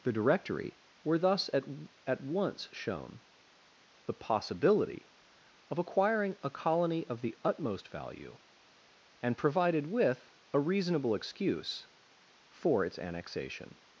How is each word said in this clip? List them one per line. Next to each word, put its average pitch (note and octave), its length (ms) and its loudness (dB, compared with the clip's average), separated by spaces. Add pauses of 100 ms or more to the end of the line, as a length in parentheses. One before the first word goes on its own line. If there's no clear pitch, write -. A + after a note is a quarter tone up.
The B2 100 2
Directory A2 640 2 (260)
were E3 160 2
thus F#3 340 2
at C3+ 100 2 (440)
at B2+ 140 0
once D#3+ 500 -2
shown E2+ 500 -8 (880)
the - 80 -4
possibility G#2+ 960 0 (580)
of C#3+ 80 -4
acquiring G3+ 640 0
a C#3 80 -4
colony E3 560 2
of A#2 160 -6
the A#2 240 -4
utmost A#2+ 420 -2
value B1 520 -12 (840)
and B2 160 0
provided D#3+ 500 2
with F3 460 0 (200)
a C#3 60 6
reasonable E3 540 2
excuse - 720 -2 (640)
for B2 340 2
its E2+ 140 -2
annexation. E2+ 760 -8 (240)